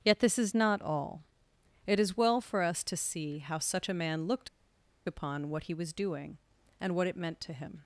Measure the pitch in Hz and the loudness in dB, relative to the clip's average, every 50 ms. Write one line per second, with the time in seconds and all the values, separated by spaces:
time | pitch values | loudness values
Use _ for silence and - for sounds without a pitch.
0 | _ 214 214 - - 226 - 247 233 196 - 226 220 214 208 196 - 156 156 147 | _ 4 6 6 6 4 4 4 0 2 4 4 4 4 2 2 0 -2 -2 -2
1 | 139 - - 151 - _ _ _ _ _ _ _ _ _ _ _ _ - 202 196 | -2 -4 -10 -14 -18 _ _ _ _ _ _ _ _ _ _ _ _ 2 4 4
2 | 214 185 185 226 226 233 233 247 - - - 196 175 170 165 - - - 185 160 | 4 2 4 4 4 4 4 2 0 0 0 2 2 2 0 -2 -4 -4 -4 -2
3 | - - - 165 156 147 147 151 139 143 160 156 - - - 185 - - 185 175 | -4 -4 -4 -4 -4 -4 -6 -6 -4 -4 -4 -2 -2 0 -2 -2 -2 -2 -2 0
4 | 165 160 160 160 160 180 254 - _ - _ _ _ _ _ _ _ _ _ _ | 0 0 0 0 0 0 -2 -2 _ -16 _ _ _ _ _ _ _ _ _ _
5 | _ 175 - - - 143 143 147 147 147 151 156 - - 170 156 170 156 160 - | _ -8 -6 -4 -4 -4 -4 -4 -4 -4 -4 -6 -4 -6 -6 -6 -6 -6 -4 -4
6 | 202 196 160 139 147 156 - - _ _ _ _ _ _ _ _ - 190 175 175 | -4 -4 -4 -6 -8 -12 -14 -16 _ _ _ _ _ _ _ _ -4 -2 0 2
7 | 180 180 - - 175 165 165 _ - - 160 127 147 - - 156 143 | 0 0 -2 -4 -6 -6 -6 _ -10 -12 -10 -10 -10 -12 -12 -16 -18